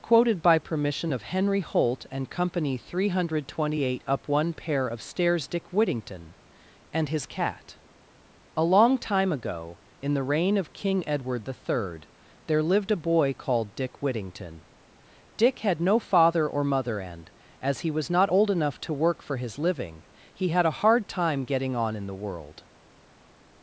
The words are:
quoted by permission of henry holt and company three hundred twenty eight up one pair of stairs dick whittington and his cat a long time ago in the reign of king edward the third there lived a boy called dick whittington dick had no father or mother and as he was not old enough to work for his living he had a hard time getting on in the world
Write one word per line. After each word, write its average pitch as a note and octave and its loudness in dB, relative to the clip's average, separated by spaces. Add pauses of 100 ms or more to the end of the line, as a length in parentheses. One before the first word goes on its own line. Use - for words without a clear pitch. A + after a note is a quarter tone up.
quoted A3+ 4
by E3 6
permission D3+ -2
of B2+ -2
henry G3 0
holt C3+ 0
and C3+ -6
company D#3+ -2
three F#3+ -2
hundred D#3+ -2
twenty D3+ -2
eight B2+ -2
up C3+ -2
one D3+ 0
pair C#3 -2
of A#2 -6
stairs F3 0
dick - -6
whittington G#2+ -2 (580)
and D#3 0
his D3 -2
cat - -6 (800)
a D#3+ 2
long A3 6
time F#3+ 0
ago E2+ -6 (200)
in C#3+ -2
the C#3 0
reign E3 2
of F3 -6
king F#3+ -2
edward B2+ -2
the C3+ -6
third F#2+ -4 (380)
there D#3 2
lived F#3+ 0
a G3+ 2
boy D#3 2
called A#2 -2
dick - -6
whittington F#2+ -6 (680)
dick B3 2
had F3 0
no G3 4
father E3 4
or C#3+ -2
mother C3+ 0
and E2+ -10 (280)
as C#3 -2
he E3 -2
was D3+ -2
not F3+ 4
old G3 2
enough D#3 0
to - -6
work D#3 0
for C3+ -4
his A#2+ -6
living C3 -4 (300)
he F#3 -2
had F3 2
a D#3 0
hard A3+ 4
time D3+ -2
getting C3 -2
on A2+ 0
in G2+ -6
the G2 -6
world F2+ -8 (1000)